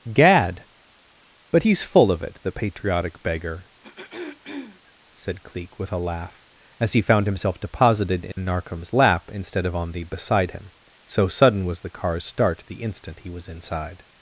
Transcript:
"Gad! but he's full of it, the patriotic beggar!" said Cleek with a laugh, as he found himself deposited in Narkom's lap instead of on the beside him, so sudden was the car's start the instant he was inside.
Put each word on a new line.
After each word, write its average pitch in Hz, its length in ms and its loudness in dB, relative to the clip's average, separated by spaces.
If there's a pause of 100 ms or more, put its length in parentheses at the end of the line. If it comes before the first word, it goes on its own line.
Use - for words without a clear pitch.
(100)
"Gad! 127 540 6 (840)
but 165 120 4
he's 214 220 2
full 117 300 4
of 82 100 -2
it, 85 200 -10
the 92 100 -4
patriotic 90 680 -4
beggar!" 82 500 -6 (1400)
said - 300 -10
Cleek - 340 -14
with 98 140 -8
a 92 60 -4
laugh, 87 480 -8 (340)
as 117 140 0
he 117 80 4
found 104 240 4
himself 98 340 -2
deposited 101 640 0
in 95 220 -8
Narkom's 90 480 -4
lap 120 360 4
instead 95 360 -4
of 85 100 -2
on 85 160 -4
the 85 120 -8
beside 92 480 0
him, - 220 -14 (360)
so 98 220 0
sudden 104 360 4
was 87 160 -4
the 87 80 -10
car's 85 360 -6
start 92 420 -2
the - 160 -12
instant 98 380 -8
he 90 80 -12
was 87 180 -12
inside. 82 560 -10 (180)